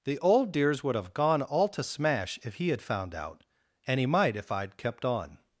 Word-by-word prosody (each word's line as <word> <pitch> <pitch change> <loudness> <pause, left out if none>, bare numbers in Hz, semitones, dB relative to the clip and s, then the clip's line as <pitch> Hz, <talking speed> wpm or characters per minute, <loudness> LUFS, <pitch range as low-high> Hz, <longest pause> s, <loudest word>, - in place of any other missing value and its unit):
The 140 +1 -3
old 215 +6 +5
dears 145 -3 +2
would 130 -4 0
have 90 -5 -5
gone 150 0 +3
all 155 +9 +2
to 200 - -5
smash 150 -2 -1
if 120 -5 -9
he 175 0 -1
had 155 - -1
found 95 -4 -5
out 80 -2 -10 0.4
and 130 0 +2
he 130 - +2
might 175 - +3
if 105 -1 -9
I'd 100 0 -5
kept 120 +1 -5
on." 100 - -3
135 Hz, 225 wpm, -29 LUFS, 105-155 Hz, 0.4 s, old